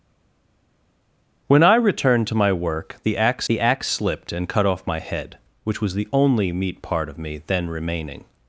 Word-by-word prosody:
When 145 +3 +7
I 180 +6 +9
returned 135 - +3
to 110 - -3
my 100 -3 +3
work 85 -2 -5
the - - -1
axe - - +2
the - - 0
axe - - +2
slipped - - -2
and 90 0 -4
cut 105 -2 +1
off 95 -1 -1
my 80 -1 -2
head, - - -8 0.3
which 110 0 -3
was 100 -3 -1
the 105 +2 -4
only 135 -9 +3
meat 90 +1 -4
part 80 -2 -3
of 75 - -17
me 75 -1 -8
then 90 -1 -1
remaining. 80 -2 -6
95 Hz, 185 wpm, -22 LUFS, 80-110 Hz, 0.3 s, I